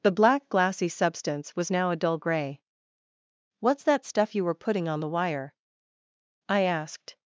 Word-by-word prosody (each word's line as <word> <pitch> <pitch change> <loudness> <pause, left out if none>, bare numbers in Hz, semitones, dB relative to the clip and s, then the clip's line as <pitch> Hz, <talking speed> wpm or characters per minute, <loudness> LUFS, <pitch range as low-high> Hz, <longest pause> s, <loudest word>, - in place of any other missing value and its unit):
The 205 - +6
black 255 +9 +5
glassy 185 -1 +2
substance 165 -5 -2
was 175 -1 -2
now 180 -1 +1
a - - 0
dull 165 0 0
grey. 150 -3 -3 1.0
"What's 265 +5 +1
that 295 -4 +3
stuff 215 0 0
you 200 -2 0
were 170 -2 -1
putting 190 -1 -2
on 155 -1 -2
the 155 0 -4
wire?" 155 -5 -2 1.0
I 200 0 +4
asked. 180 - -3
180 Hz, 165 wpm, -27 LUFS, 160-210 Hz, 1.0 s, The